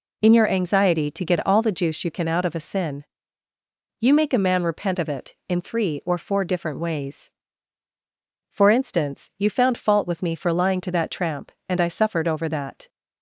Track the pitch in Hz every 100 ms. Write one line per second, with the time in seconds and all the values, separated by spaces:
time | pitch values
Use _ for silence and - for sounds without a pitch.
0 | _ _ 220 226 220 190 180 196 196 165
1 | 147 - 170 175 - 202 220 175 165 156
2 | 170 - 165 165 175 160 - 196 165 143
3 | - _ _ _ _ _ _ _ _ _
4 | 233 294 302 233 185 185 170 165 202 185
5 | 151 135 - _ - 175 - 226 202 147
6 | - 175 - 196 180 180 165 143 165 156
7 | 139 - - _ _ _ _ _ _ _
8 | _ _ _ _ _ - 202 233 269 170
9 | 143 143 - _ 202 - 254 233 - 208
10 | 180 170 170 165 180 170 190 185 185 170
11 | 160 - 170 147 - _ - 175 170 -
12 | 214 170 165 156 165 151 139 - - _
13 | _ _